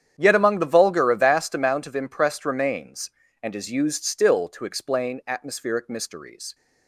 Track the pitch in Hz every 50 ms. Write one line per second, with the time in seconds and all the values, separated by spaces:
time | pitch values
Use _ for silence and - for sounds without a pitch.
0 | _ _ _ - 156 202 208 208 202 208 208 185 165 143 160 170 190 196 170 170
1 | 135 123 120 107 131 131 147 160 - - - 151 135 131 135 147 143 151 131 139
2 | 135 131 - - 156 147 - - - 147 131 131 139 139 120 85 69 64 69 -
3 | - - _ _ _ _ _ _ - 113 98 104 98 107 120 135 147 151 147 -
4 | - - - - 208 208 135 92 87 85 - - 120 98 - - - - 131 127
5 | 123 123 127 131 _ - 127 - - 139 - - - 120 113 117 - - 117 113
6 | - - - 80 71 60 58 _ - - - _ _ _ _ _ _